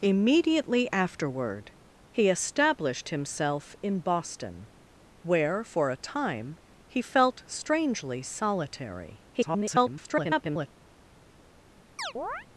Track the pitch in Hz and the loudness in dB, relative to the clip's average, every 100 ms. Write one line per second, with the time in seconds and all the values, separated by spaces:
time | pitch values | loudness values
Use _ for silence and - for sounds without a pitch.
0 | 202 196 214 320 330 320 - 240 247 190 | 4 4 6 6 4 2 2 0 2 0
1 | 185 - 147 131 120 101 98 - - - | 0 -2 -4 -2 -4 -4 -10 -20 -20 -20
2 | - - 202 - - - 302 302 147 123 | -6 2 4 4 0 2 2 2 -2 -2
3 | - 151 143 - 147 147 - - 202 196 | -4 -4 -4 -2 0 0 -6 -8 -4 -2
4 | 180 175 - - 107 87 107 - - - | 0 -2 -2 -10 -12 -12 -16 -20 -20 -20
5 | - - 165 175 151 196 226 170 139 131 | -20 -14 0 2 2 0 -2 0 0 -2
6 | - 285 254 117 120 160 - - - 254 | -6 -4 -2 -4 -8 -14 -20 -20 -6 -6
7 | - 277 254 - - - - 311 311 226 | 0 4 4 2 -14 -12 0 2 2 -2
8 | 135 127 127 - 214 196 143 - 120 90 | -4 -6 -8 -2 -2 0 -4 -8 -10 -10
9 | 82 110 - - 151 180 208 - 247 139 | -12 -16 -10 -4 0 0 2 2 2 -2
10 | - - 285 311 160 147 143 - - - | -4 -2 0 0 0 -4 -6 -12 -20 -20
11 | - - - - - - - - - - | -20 -20 -20 -20 -20 -20 -20 -20 -20 -10
12 | 762 262 359 659 932 | -8 -6 -6 -6 -10